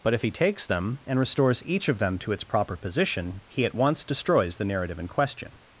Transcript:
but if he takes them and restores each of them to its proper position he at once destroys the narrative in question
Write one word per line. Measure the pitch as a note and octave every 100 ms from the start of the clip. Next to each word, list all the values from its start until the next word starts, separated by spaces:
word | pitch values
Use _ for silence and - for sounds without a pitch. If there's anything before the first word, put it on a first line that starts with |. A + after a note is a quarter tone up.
but | A2
if | A#2
he | A2+
takes | - F3+ G3+
them | - F2+ G2 C3+
and | - C3
restores | C3 - C3 B2
each | - F#3+ -
of | G#2+
them | G2 F#2+
to | -
its | G2
proper | - G#2+ G#2
position | F#2 F#2 A#2+ F#3+ - F2 F#2+ -
he | -
at | A#2
once | A2 C3+ D#3
destroys | - C#3 - D#3 F2+ -
the |
narrative | G2+ G2 F2+ E2+
in | F2
question | - C#3 - - - - -